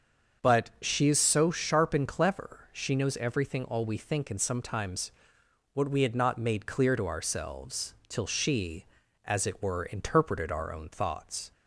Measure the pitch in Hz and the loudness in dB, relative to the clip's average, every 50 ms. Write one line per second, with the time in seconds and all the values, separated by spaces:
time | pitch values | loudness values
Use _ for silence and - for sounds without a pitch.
0 | _ _ _ _ _ _ _ _ - 127 120 113 107 - - _ - - - - | _ _ _ _ _ _ _ _ 6 6 6 6 4 0 -14 _ -6 -4 0 2
1 | 143 143 147 143 - - - 151 156 175 165 - - - 160 151 165 - - 151 | 4 4 4 4 4 4 4 4 4 4 2 -2 -2 2 4 4 4 4 2 0
2 | 139 - - - 160 185 196 - - - - - - - - - - - 139 135 | 0 -2 0 2 2 2 2 -2 -12 -14 -18 -20 -20 -18 -12 -8 -2 0 0 2
3 | 139 139 135 - 117 120 - 139 139 - - 131 127 - 117 113 113 110 107 - | 2 0 -2 -2 -4 -2 0 0 -2 -2 -2 -6 -4 -2 -2 -2 0 0 -2 -4
4 | - - 156 147 143 - 104 98 - - 127 123 - - - 113 104 92 92 - | -4 -4 -4 -4 -2 -4 -4 -4 -2 -2 -2 -4 -4 -4 -4 -4 -4 -4 -4 -6
5 | - - _ _ _ _ _ _ _ _ _ _ _ _ _ 139 143 139 139 139 | -8 -8 _ _ _ _ _ _ _ _ _ _ _ _ _ -2 0 2 2 2
6 | 135 123 113 123 123 123 113 - 113 117 110 104 - - - - 131 127 131 117 | 2 2 2 2 2 2 2 0 0 0 0 0 -2 -4 2 2 4 4 4 2
7 | 98 85 82 80 - - - 87 78 76 69 67 67 65 - - - - - - | 0 -2 -4 -4 -4 -4 -4 -4 -6 -6 -8 -10 -12 -10 -8 -8 -8 -8 -10 -20
8 | _ _ - 127 104 - - - - 160 143 110 92 82 80 95 - _ _ _ | _ _ -4 -4 -4 -2 -2 0 0 2 2 0 0 -4 -6 -10 -14 _ _ _
9 | _ _ _ _ _ - 104 101 - 104 90 - - 98 90 87 85 - - 98 | _ _ _ _ _ -2 -2 0 0 -2 -2 -2 -2 -2 -2 -2 -4 -4 -8 -8
10 | - - - - 156 - 101 87 82 78 76 78 78 85 85 80 80 80 - - | -6 4 4 4 4 4 -2 -4 -2 -2 -2 -4 -4 -6 -8 -10 -10 -14 -4 -4
11 | 107 87 76 - - - - - - - _ _ _ | -2 -2 -2 -6 -10 -12 -12 -12 -12 -12 _ _ _